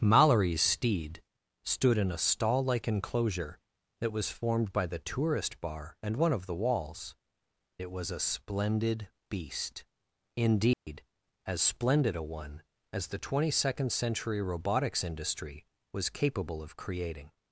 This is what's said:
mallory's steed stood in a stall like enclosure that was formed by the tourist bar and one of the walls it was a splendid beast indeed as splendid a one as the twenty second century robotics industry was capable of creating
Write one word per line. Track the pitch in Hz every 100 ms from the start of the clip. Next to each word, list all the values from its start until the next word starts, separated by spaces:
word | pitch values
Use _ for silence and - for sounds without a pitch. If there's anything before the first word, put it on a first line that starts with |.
mallory's | 104 117 151 117 92 82
steed | - - 120 95 78 78 _ _ _ _
stood | - - 127 110
in | 95
a | 85
stall | - - 110 127
like | 131 120 -
enclosure | 104 - 123 117 90 76 - _ _ _ _
that | 117
was | 107 -
formed | - 117 113 107
by | 104 90
the | 85
tourist | - - 160 127 - -
bar | 80 76 76 -
and | 107 113
one | 165
of | 110 92
the |
walls | 85 117 110 78 80 - - _ _ _ _ _ -
it | 92
was | 92 85
a | 82
splendid | - - - 101 104 110 113 113 104 _ _
beast | 95 76 - - - - _ _ _ _ -
indeed | 117 107 113 123 - 73 _ _ _ _ -
as | 90
splendid | - - 120 151 123 90
a |
one | 78 80 73 76 _ _ _
as | 101 -
the | 98
twenty | - 135 156
second | - 135 131 131
century | - 120 110 117 104
robotics | 95 87 90 113 131 - 87
industry | 78 76 - 78 69 _ _ _
was | 101 -
capable | - 147 - 85 80
of | 76 -
creating | - 90 85 73 76 _ _